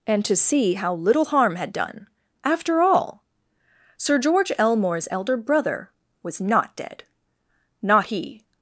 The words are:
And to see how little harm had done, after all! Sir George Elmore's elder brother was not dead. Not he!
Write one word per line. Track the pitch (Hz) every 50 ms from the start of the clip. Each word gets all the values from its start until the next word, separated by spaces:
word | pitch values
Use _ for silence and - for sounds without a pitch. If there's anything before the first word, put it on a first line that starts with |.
| _
And | - 214 208 208
to | - 202
see | - - - 294 294 240 185 180
how | 196 196 180 180
little | 165 165 196 240 311 311
harm | 302 302 285 247 202 165
had | 180 165 -
done, | - - 87 - - - - _ _ _ _ _ _ _ -
after | 277 320 330 - - 330 330
all! | 349 381 370 - - - - 208 _ _ _ _ _ _ _ _ _ _ _ _ _ _ _
Sir | - - - 285
George | 269 240 302 330 381 381 370 -
Elmore's | - 220 226 233 220 196 180 170 165 - -
elder | - 190 190 254 254
brother | 240 220 - 294 311 277 - 135 - 185 _ _ _ _ _ _ _ -
was | 175 - -
not | 185 196 233 190 - - _
dead. | - - - - - - _ _ _ _ _ _ _ _ _ _ _ _ _ _ _
Not | - 196 214 208 185
he! | - 226 185 143 139 220 - _ _ _ _